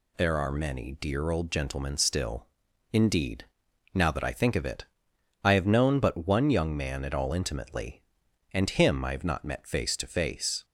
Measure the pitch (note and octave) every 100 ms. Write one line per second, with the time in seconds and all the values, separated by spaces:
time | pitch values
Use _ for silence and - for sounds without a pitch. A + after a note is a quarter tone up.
0 | _ - E2+ D#2 C#2 C#2+ D#2 B1+ A#1 C#2
1 | D2 C#2 D#2+ E2 E2+ - C#2 C#2+ C#2 C#2+
2 | - D#2 A#1 A1+ - _ _ _ _ A2
3 | A2 F2+ B1+ A1 - _ _ _ _ F#2+
4 | E2 D2 B1+ - B2 G#2 C2+ - - _
5 | _ _ _ _ G2+ G2 F#2 A2+ C3 C#3
6 | G#2 E2+ E2 G2+ D3 G#2+ D#2+ D2+ C2+ C2+
7 | C#2 C#2+ C2 F2 F#2 C#2+ - A#1+ - -
8 | _ _ _ _ _ F#2+ F#2+ - E3 C#2
9 | C2 C2+ F2 C2+ - C2+ - D2+ A#1 -
10 | - - D#2+ - - - _